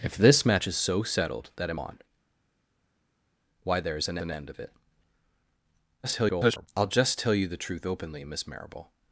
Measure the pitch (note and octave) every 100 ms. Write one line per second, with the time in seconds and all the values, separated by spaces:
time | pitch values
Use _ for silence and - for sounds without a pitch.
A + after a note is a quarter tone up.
0 | F#2 - A2 C#3+ A#2+ F#2+ - F2 - F#2
1 | A2 - E2+ - - - E2+ E2 - -
2 | _ _ _ _ _ _ _ _ _ _
3 | _ _ _ _ _ _ F#2 F2+ E2 D2+
4 | - F2 E2+ D2+ C#2+ - - _ _ _
5 | _ _ _ _ _ _ _ _ _ _
6 | C3 - G#2+ F2+ A#2 - - - G2+ B2
7 | B2+ - A#2+ G#2 F#2 E2+ - F2 F#2 F#2
8 | E2 D2 C#2+ D2 - - - - - _
9 | _